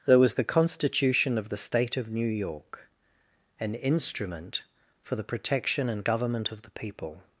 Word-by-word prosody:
There 130 - +10
was 125 -3 +7
the - - +1
Constitution 140 -6 +3
of 110 -1 -4
the 105 - -4
State 120 +3 +1
of 125 -4 -3
New 115 +1 -1
York, 100 -9 -6 0.7
an 110 0 -3
instrument 105 - -2 0.4
for - - -3
the - - -5
protection 135 -4 0
and 105 -3 -4
government 115 0 0
of 110 0 -12
the 110 - -20
people. 100 -9 -9
115 Hz, 160 wpm, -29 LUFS, 105-130 Hz, 0.7 s, There